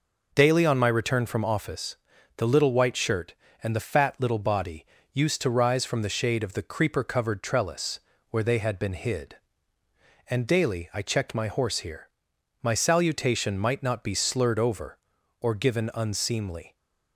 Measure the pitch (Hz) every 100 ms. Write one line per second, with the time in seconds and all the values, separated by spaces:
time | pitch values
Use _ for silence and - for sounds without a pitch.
0 | _ _ _ - 147 165 165 131 120 117
1 | - 127 117 113 107 104 - 82 - -
2 | _ _ _ - 117 143 143 123 127 -
3 | - 95 82 _ _ _ 113 110 - 147
4 | 139 - 123 113 104 104 92 78 _ _
5 | _ 131 151 - 135 120 120 127 - 117
6 | 104 - 123 117 101 107 - - 160 147
7 | 117 127 113 101 - 131 92 71 - -
8 | _ _ _ 113 110 120 110 95 101 90
9 | 123 87 69 - _ _ _ _ _ _
10 | _ _ - 123 117 175 156 90 85 104
11 | - 143 - 110 110 - 120 - 85 78
12 | - _ _ _ _ _ 117 110 - 170
13 | 170 151 131 113 107 98 110 139 131 117
14 | - 95 - 131 123 110 120 104 69 -
15 | _ _ _ _ 120 104 131 113 113 117
16 | 110 98 - 117 101 82 - _ _ _
17 | _